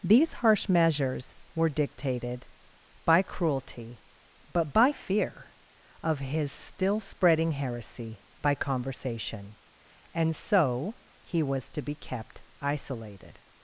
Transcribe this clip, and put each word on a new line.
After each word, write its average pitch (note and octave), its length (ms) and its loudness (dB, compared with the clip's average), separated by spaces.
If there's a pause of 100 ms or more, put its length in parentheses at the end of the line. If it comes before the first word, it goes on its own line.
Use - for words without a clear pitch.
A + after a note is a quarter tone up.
These A#3+ 300 6
harsh A3 340 2
measures C#3+ 680 2 (180)
were E3 160 2
dictated, B2+ 800 -2 (560)
by E3+ 180 6
cruelty, C3 760 -4 (520)
but D#3+ 200 0
by B3 200 6
fear - 540 -2 (560)
of D#3 180 0
his C#3 320 -2
still - 480 -2
spreading E3 520 2
heresy A#2+ 680 -6 (220)
by C#3+ 120 4
conversation, A#2+ 1000 -4 (580)
and D#3+ 200 0
so D3+ 600 0 (280)
he E3 200 0
was C3+ 280 -2
to D3 120 -6
be D3 120 -4
kept - 480 -10 (200)
isolated. A#2 800 -6 (240)